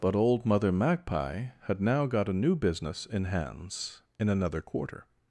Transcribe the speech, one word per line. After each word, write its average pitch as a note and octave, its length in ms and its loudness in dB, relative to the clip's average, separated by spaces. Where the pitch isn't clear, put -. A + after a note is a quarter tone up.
But F#2+ 140 0
old A#2 320 2
Mother G#2 240 4
Magpie F#2 760 0
had F#2+ 120 0
now C3 280 2
got A2 200 0
a G2+ 60 -2
new B2+ 220 2
business E2+ 500 -2
in F#2+ 200 -2
hands E2+ 760 -6
in G#2+ 100 2
another F2+ 300 2
quarter. - 460 -6